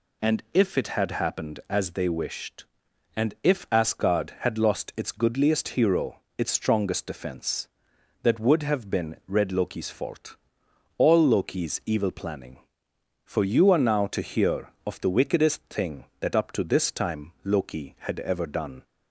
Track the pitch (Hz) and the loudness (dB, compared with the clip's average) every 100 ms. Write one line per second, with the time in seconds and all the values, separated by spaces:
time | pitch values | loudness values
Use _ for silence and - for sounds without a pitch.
0 | _ _ 110 110 _ 180 196 - - - | _ _ 0 0 _ 2 2 0 -2 -2
1 | 95 95 87 - 78 76 - 101 92 90 | -2 -2 -4 -4 -8 -10 -2 -2 -2 -2
2 | 90 82 76 - - - - _ _ _ | -2 -2 -4 -8 -12 -16 -20 _ _ _
3 | _ - 110 - 170 190 - 113 113 - | _ -4 -4 0 0 0 2 2 2 0
4 | 98 85 76 - 123 110 110 95 - - | 2 2 -2 -4 -4 2 2 2 -6 -8
5 | - - 113 123 143 156 - - 110 87 | -8 -2 -2 2 0 0 -2 0 2 2
6 | 69 - _ - - - - 113 98 90 | -2 -10 _ -4 -2 0 2 2 0 -4
7 | - - 80 65 - - - _ _ _ | -6 -10 -10 -8 -6 -8 -10 _ _ _
8 | _ _ 120 107 113 156 147 143 101 95 | _ _ 0 2 4 2 2 -4 -2 -2
9 | 80 - - 101 101 92 90 80 - - | -2 -8 -2 0 2 0 -2 -4 -10 -8
10 | 60 52 - - _ _ _ _ _ - | -10 -10 -18 -20 _ _ _ _ _ 2
11 | 139 165 151 107 - 95 82 - - 107 | 6 6 6 4 2 -6 -4 -6 -2 0
12 | 95 - 85 73 64 64 _ _ _ _ | 0 -4 -10 -10 -14 -20 _ _ _ _
13 | _ _ _ - 98 120 196 170 120 107 | _ _ _ -2 2 4 6 6 4 2
14 | 101 - - - 95 73 - _ - - | 0 -4 -4 0 0 0 -8 _ -10 -4
15 | 95 92 143 151 156 - _ - 90 76 | 0 0 0 2 0 -2 _ -6 -4 -6
16 | - _ 90 113 - - 85 135 - - | -16 _ -2 -2 -2 -4 0 0 0 -2
17 | 98 76 76 _ 98 101 - 80 69 _ | -4 -4 -12 _ 0 0 0 -8 -10 _
18 | - 87 - 90 80 80 73 65 _ _ | -8 -6 -4 -4 -2 -4 -6 -12 _ _
19 | _ | _